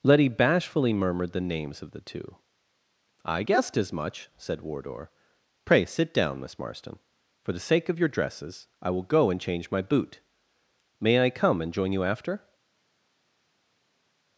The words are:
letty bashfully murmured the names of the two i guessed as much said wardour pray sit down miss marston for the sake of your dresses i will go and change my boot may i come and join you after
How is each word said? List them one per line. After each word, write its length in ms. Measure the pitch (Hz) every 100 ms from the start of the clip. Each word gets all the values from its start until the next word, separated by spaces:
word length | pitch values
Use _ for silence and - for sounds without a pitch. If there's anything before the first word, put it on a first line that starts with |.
letty 240 | 131 147 139
bashfully 640 | 110 123 175 - 160 127
murmured 400 | 104 92 90 87
the 80 | 92
names 400 | 90 80 73 73
of 100 | 78
the 100 | -
two 360 | - - - - _ _ _ _ _ _ _ _
i 200 | 80 82
guessed 360 | 110 233 247 -
as 160 | 95
much 360 | 85 76 - - _
said 240 | - 80
wardour 500 | 82 71 67 60 76 _ _ _ _ _
pray 200 | - 143
sit 300 | 87 - 160
down 260 | - 80 67
miss 180 | 65 -
marston 400 | 58 53 - - _ _ _ _
for 100 | -
the 60 | 90
sake 300 | - 165 165
of 100 | 170
your 100 | 165
dresses 600 | - 69 - 73 - - _
i 100 | 90
will 120 | 92
go 280 | 92 156 117
and 100 | 92
change 300 | - 87 85
my 120 | 95
boot 380 | 92 143 87 - _ _ _ _ _ _ _ _
may 200 | 107 123
i 100 | 127
come 300 | - 190 92
and 120 | 82
join 200 | 92 95
you 120 | 95
after 440 | 92 107 - 202 _ _ _ _ _ _ _ _ _ _ _ _ _ _ _ _ _ _ _